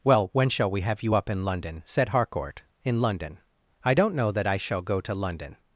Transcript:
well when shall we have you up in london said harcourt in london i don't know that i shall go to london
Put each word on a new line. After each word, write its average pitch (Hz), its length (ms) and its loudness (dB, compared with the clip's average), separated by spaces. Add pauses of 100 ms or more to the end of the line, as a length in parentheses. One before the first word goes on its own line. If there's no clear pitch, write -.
well 110 300 4
when 131 160 4
shall 104 220 0
we 98 100 -2
have 104 220 -2
you 107 120 2
up 101 160 2
in 95 160 -2
london 87 400 -6
said 123 260 0
harcourt 107 540 -2 (220)
in 120 160 0
london 90 380 -2 (440)
i 131 120 2
don't 190 200 4
know 117 160 2
that 101 160 -2
i 98 100 2
shall 98 240 -4
go 95 200 -2
to 101 140 -6
london 92 420 -6 (180)